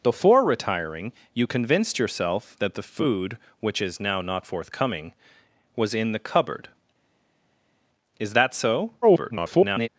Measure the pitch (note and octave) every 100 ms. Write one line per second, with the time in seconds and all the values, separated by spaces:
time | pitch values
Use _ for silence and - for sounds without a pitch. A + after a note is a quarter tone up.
0 | B2 A#2 F#3+ B3+ A3 A#2+ - F2+ D#2+ D#2+
1 | G#2+ _ _ A#2+ B2 C3 A#2 E3+ A3+ -
2 | A2 - F2 F#2+ - _ G2+ - - -
3 | D3+ G2 F#2+ A#2 _ _ A2 - G2 E2+
4 | G2+ F#2+ F2+ F#2 - F2 D#2+ - C3 E2+
5 | D#2 _ _ _ _ _ _ - G#2+ A2
6 | A2 G#2+ - E3+ D#3 - - _ _ _
7 | _ _ _ _ _ _ _ _ _ _
8 | _ _ G#2+ A2+ B2+ - A#2 B2 A3+ _
9 | A#3 F3+ - G#2 E2+ E3 G3+ G2 -